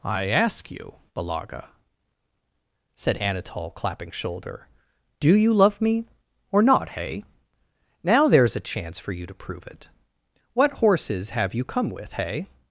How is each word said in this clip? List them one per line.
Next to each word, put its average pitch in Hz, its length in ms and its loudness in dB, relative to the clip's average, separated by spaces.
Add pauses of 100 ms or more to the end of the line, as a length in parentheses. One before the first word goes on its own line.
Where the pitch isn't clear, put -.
I 98 260 -2
ask 180 420 -2
you, - 240 -14 (200)
Balaga," 82 520 -8 (1300)
said - 240 -2
Anatol, 92 560 -6
clapping 87 340 -8
shoulder," - 580 -10 (520)
do 160 160 6
you 220 180 4
love 208 260 6
me, 226 260 0 (460)
or 202 120 4
not, 254 260 4
hey? 87 340 -8 (760)
Now 254 260 4
there's 135 280 6
a - 120 -8
chance 85 300 -8
for - 140 -8
you 87 160 -6
to 92 80 -14
prove - 320 -12
it. - 220 -20 (640)
What 285 280 2
horses 170 500 2
have 101 220 -2
you 117 100 -2
come 240 280 -4
with, 90 220 -12
hey 104 340 -6 (220)